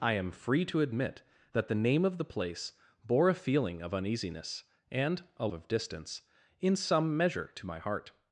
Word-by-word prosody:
I 115 -1 +4
am 95 -3 -1
free 130 - +1
to 165 -2 +1
admit 135 -3 -1 0.3
that - - +1
the 110 - +1
name 130 - +5
of 185 -2 +1
the 160 - -1
place 90 - -5 0.3
bore 130 +10 +6
a 185 - +7
feeling 130 - 0
of 85 +2 -7
uneasiness, 95 -2 -3 0.3
and 170 +7 0
a 110 - 0
of 85 0 -12
distance, 110 -9 -3 0.4
in 190 +1 +4
some 160 -5 +3
measure 175 +2 +2
to - - -11
my - - -7
heart. - - -4
125 Hz, 190 wpm, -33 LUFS, 100-165 Hz, 0.4 s, a